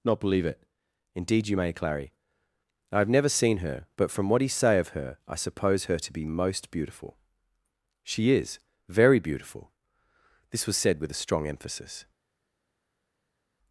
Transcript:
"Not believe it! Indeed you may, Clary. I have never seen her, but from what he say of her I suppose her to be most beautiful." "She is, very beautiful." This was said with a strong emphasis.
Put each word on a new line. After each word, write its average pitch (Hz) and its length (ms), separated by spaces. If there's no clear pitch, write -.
"Not 110 160
believe 95 260
it! 76 180
Indeed 90 320
you 101 100
may, 87 180
Clary. 73 400
I 101 80
have 101 100
never 139 200
seen 113 300
her, 73 280
but 95 140
from 98 180
what 120 120
he 135 60
say 113 320
of 85 100
her 67 380
I - 80
suppose - 500
her 87 140
to - 140
be 80 120
most 87 460
beautiful." - 460
"She 113 280
is, 101 280
very 117 300
beautiful." - 540
This - 160
was 104 100
said 90 240
with 76 120
a - 40
strong 78 320
emphasis. - 580